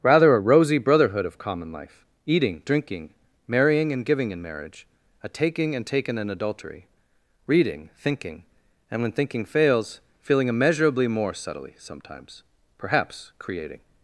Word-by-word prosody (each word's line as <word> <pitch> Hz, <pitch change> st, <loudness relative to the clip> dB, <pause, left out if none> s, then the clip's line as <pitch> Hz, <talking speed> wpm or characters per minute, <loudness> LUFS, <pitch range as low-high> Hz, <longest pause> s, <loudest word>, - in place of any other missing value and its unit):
Rather 160 Hz, 0 st, +8 dB
a -, -, +5 dB
rosy 150 Hz, +8 st, +5 dB
Brotherhood 135 Hz, -9 st, +3 dB
of -, -, -16 dB
,Common 85 Hz, -5 st, -8 dB
Life, -, -, -16 dB, 0.2 s
eating, 130 Hz, -, 0 dB
drinking; 100 Hz, -, -3 dB, 0.4 s
marrying 150 Hz, +5 st, +3 dB
and 125 Hz, -3 st, -5 dB
giving 135 Hz, -8 st, 0 dB
in 90 Hz, -, -10 dB
marriage; 80 Hz, -3 st, -13 dB, 0.4 s
a -, -, -10 dB
taking 155 Hz, -1 st, -2 dB
and 115 Hz, -4 st, -7 dB
taken 130 Hz, -3 st, -3 dB
in 105 Hz, -1 st, -5 dB
adultery; 105 Hz, +2 st, -8 dB, 0.6 s
reading, 75 Hz, +2 st, +1 dB
thinking, 145 Hz, -2 st, -6 dB, 0.5 s
and 110 Hz, +2 st, -4 dB
when 115 Hz, -2 st, -3 dB
thinking 130 Hz, -6 st, -3 dB
fails, 120 Hz, -5 st, +1 dB, 0.2 s
feeling 135 Hz, -3 st, +1 dB
immeasurably 140 Hz, +1 st, +2 dB
more 110 Hz, -5 st, -3 dB
subtly, -, -, -11 dB
sometimes -, -, -18 dB, 0.3 s
perhaps -, -, -3 dB
creating. -, -, -10 dB
125 Hz, 140 wpm, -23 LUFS, 105-150 Hz, 0.6 s, Rather